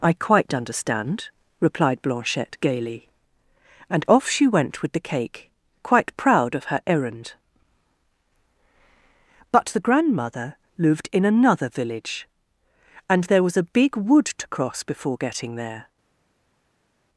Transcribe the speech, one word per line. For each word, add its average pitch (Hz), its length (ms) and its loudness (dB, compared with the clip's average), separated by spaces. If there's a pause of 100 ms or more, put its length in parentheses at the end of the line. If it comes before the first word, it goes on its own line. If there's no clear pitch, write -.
'I 165 100 4
quite - 400 2
understand,' 120 760 -6 (300)
replied 143 420 0
Blanchette 123 580 -6
gaily. 117 500 -4 (800)
And 156 180 0
off 247 200 6
she - 200 2
went 190 340 0
with - 120 -6
the - 140 -6
cake, - 440 -8 (320)
quite - 340 2
proud 147 380 2
of 135 100 -8
her - 220 -4
errand. 123 460 -4 (2250)
But 240 160 4
the 208 140 -4
Grandmother 175 760 0 (200)
lived 156 340 0
in 190 140 2
another 214 440 4
village, 117 580 -8 (840)
and 180 160 4
there 190 180 4
was 180 140 0
a 175 140 -2
big 262 260 2
wood 226 280 4
to - 220 -10
cross - 360 -6
before 139 340 -6
getting 117 380 -8
there. 113 360 -12 (1300)